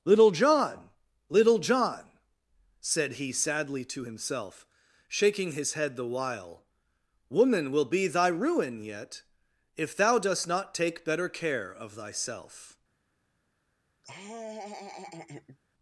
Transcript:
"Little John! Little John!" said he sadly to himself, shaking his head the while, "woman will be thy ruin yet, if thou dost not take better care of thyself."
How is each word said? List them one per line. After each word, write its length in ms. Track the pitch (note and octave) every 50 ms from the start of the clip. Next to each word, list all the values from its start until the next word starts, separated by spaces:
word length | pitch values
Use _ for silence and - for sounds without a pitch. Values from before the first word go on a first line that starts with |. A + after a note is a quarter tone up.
| _
"Little 280 | D#3+ G3+ G#3+ A3+ A3
John! 580 | E3+ D3+ A3+ D4 D#4 C#4+ A#3 C#3 G2 - - - _ _ _ _ _ _ _ _
Little 300 | D3 G3+ A3+ A3+ A#3 G#3+
John!" 580 | D3 D3+ A#3+ C4 A#3 F3+ C3 - - - _ _ _ _ _ _ _ _ _ _ _ _ _ _
said 340 | - - - E3 D3 C3 B2
he 180 | C3 C#3+ C3
sadly 540 | B2 - - D#3 D3 D3+ D3+ C#3 C#3+ C3+ B2
to 180 | - - C#3
himself, 640 | B2 A#2 A2+ G#2+ - - D3 B2 G#2 F2+ - - - _ _ _ _ _ _ _ _ _
shaking 440 | - - G#3 G#3 G3+ G3+ F#3+ F3
his 200 | C#3+ D3+ C#3+ -
head 240 | - D#3 D3+ C#3+ B2+
the 100 | B2 B2
while, 580 | A#2+ A#2+ B2+ C3 C3 A#2+ G#2 F2+ F2 E2+ - _ _ _ _ _ _ _ _ _ _ _ _ _ _
"woman 440 | B2 F3 B3 C4+ A#3 F3+ D3 C3+
will 120 | C3+ D3+ C#3+
be 220 | A#2+ E3+ F#3+ F#3+
thy 220 | F3+ C#3 F3 F3+ F3+
ruin 560 | E3+ E3 A3+ D#4+ F4 C#4+ E3+ C3 A#2 A2 G#2+
yet, 380 | G#2+ G#2 G#2 A#2+ - - - _ _ _ _ _ _ _ _ _ _ _
if 220 | - D#3+ D3 -
thou 220 | - G3 A3 B3 A3+
dost 280 | G3 G3 F3+ - -
not 260 | E3 E3+ F#3+ G3 -
take 320 | - - E3+ E3+ E3 - _
better 240 | D#3 D#3 D#3 F3+ E3
care 440 | - - E3 D#3+ C#3 A#2+ G2 F2+
of 220 | F#2+ - A2 G#2 G#2
thyself." 840 | A2+ G#2+ G#2+ G#2 - - - A#2 F#2+ D#2+ - - - - - - _ _ _ _ _ _ _ _ _ _ _ _ _ _ _ _ _ _ _ _ _ _ _ _ _ _ - - F3+ G3 G#3 A3+ A#3 A3+ A3 G#3+ G#3+ G3 G#3 G#3 - G3 G3 - - F#3+ - - E3 - - D3 - _ - C3+ _ _ _ _ _